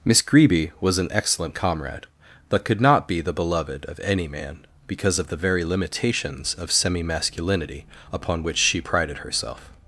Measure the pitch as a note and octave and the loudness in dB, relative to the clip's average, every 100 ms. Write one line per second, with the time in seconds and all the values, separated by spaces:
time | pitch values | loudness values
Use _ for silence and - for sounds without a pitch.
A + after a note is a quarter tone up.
0 | - A2+ - C#3+ D3+ E2+ D#2 - F#2 F2+ | 4 2 6 8 8 6 0 0 0 2
1 | F2+ G#2 - - E2 - F#2 D#2+ C2+ - | 0 -2 0 -2 -4 -2 0 0 -6 -10
2 | - _ - - _ G2+ - G#2+ C3+ C#3 | -16 _ -20 -20 _ -2 0 4 6 4
3 | - F2 D#2+ E2 E2+ E2+ D2 C#2 - D2 | 2 -2 -2 -2 0 0 -2 -8 -10 -8
4 | E2+ G2 D#2+ D2 C#2+ - - _ - G2 | -2 -2 -2 -8 -10 -14 -20 _ -10 0
5 | G2 F2 - D#2+ F#2 F#2 E2 F#2+ E2+ - | 0 0 -2 -2 0 0 0 -2 -2 -2
6 | A#2+ - - C2+ C#2 - E2+ - F#2 F2 | 0 0 -4 -6 -8 -6 -2 0 2 0
7 | E2 D#2 - - E2+ G2 D2 C#2 - - | -2 -2 -4 -4 -2 -2 -2 -10 -16 -20
8 | - D#2 - E2+ D#2+ D2+ - E2+ - F2 | -10 -6 -4 -2 -2 0 0 0 0 0
9 | D#2 - - - A1+ - - - | 0 -6 -6 -6 -6 -12 -18 -20